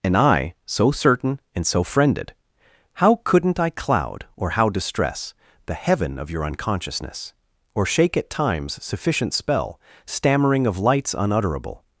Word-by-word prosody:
And 95 0 +2
I, 80 +2 +4
so 120 +6 +2
certain 135 -1 +2
and 85 - -4
so 90 +1 +2
friended, 140 +3 +1 0.6
How 215 +5 +5
couldn't 180 -2 +3
I 165 -1 +2
cloud, - - -2
or - - -4
how 110 -1 +3
distress, 95 -4 -3 0.3
The - - -5
heaven 70 0 -1
of 75 +4 -9
your 80 -2 -4
unconsciousness? 75 -1 -5 0.4
Or - - +1
shake 165 +2 +2
at - - -3
Time's 75 -1 -3
sufficient - - -2
spell, - - -1 0.3
Stammering 140 -1 +2
of 105 -5 -1
lights 130 +7 +2
unutterable? 100 - -2
110 Hz, 145 wpm, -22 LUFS, 85-140 Hz, 0.6 s, How